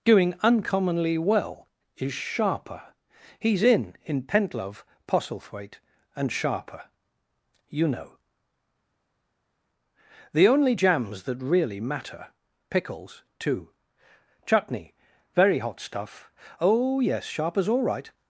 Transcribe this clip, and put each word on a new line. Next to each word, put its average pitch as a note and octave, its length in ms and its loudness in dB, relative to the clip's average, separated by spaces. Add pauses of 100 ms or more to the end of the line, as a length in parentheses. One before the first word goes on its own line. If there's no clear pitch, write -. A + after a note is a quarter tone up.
Doing F#3 380 6
uncommonly F3+ 760 2
well, D#3+ 480 -2 (280)
is C#3 160 -4
Sharper. - 720 -4 (560)
He's G#3+ 240 0
in F3+ 420 2
in C#3 200 -2
Pentlove, A2+ 600 -2 (240)
Postlethwaite G#2 680 -4 (380)
and C#3 160 -2
Sharper. - 540 -6 (840)
You D#3 200 -2
know. A2+ 300 -6 (2250)
The E3 160 6
only C4+ 260 4
jams B2+ 520 0
that B2+ 140 -4
really C3 420 0
matter. B2+ 480 -8 (420)
Pickles, G2 540 -6 (160)
too. A2 300 -4 (760)
Chutney. B2 480 -2 (400)
Very F3+ 240 4
hot A2+ 220 -6
stuff. - 500 -10 (300)
Oh, B3 400 2
yes, C#3 260 -2
Sharper's E3+ 440 -4
all B3+ 140 0
right. B2+ 280 -4 (180)